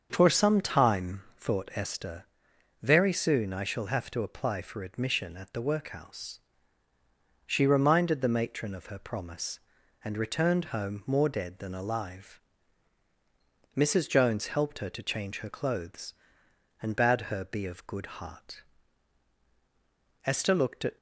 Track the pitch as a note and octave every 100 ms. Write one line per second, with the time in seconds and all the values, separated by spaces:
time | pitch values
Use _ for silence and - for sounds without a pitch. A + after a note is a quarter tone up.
0 | _ - F3 - G#3 G#3 - - B2 G2
1 | F2+ F#2+ - _ - G2 - - G2 -
2 | F#2 F2 - _ _ _ _ _ A2+ D#3
3 | G3 E3+ - C#3 G2+ F#2 G2 - F#2+ C3
4 | - B2 G#2 - B2+ G2 - G#2+ F#2 -
5 | B2+ - F2+ F2 G2 A#2+ B2 D3+ - E2+
6 | - - - - _ _ _ _ _ _
7 | _ _ _ _ - - C#3 C#3 C#3 E3+
8 | F3 D3 B2+ A#2 A#2 - G#2+ F#2+ - G2
9 | - G#2+ F2 E2 - - _ _ _ _
10 | A2+ G#2 A2 - E3+ F3+ E3+ A2 G2+ G#2
11 | - C3+ D3+ A2 F2+ F#2+ G2 F#2 F#2+ A2+
12 | F#2+ F#2 - - _ _ _ _ _ _
13 | _ _ _ _ _ _ _ - D3 F#3
14 | D3+ C#3 B2 G#2+ - D3+ D3 - F#2+ -
15 | - A2+ G2 - G#2+ - C#3 A2 E2+ -
16 | - _ _ _ _ _ _ _ A2 G#2
17 | A#2+ B2 - G2+ F#2+ G#2+ F#2+ F2 - G2
18 | - - E2 - - - _ _ _ _
19 | _ _ _ _ _ _ _ _ _ _
20 | _ _ - C3+ - F#3+ C3 - - -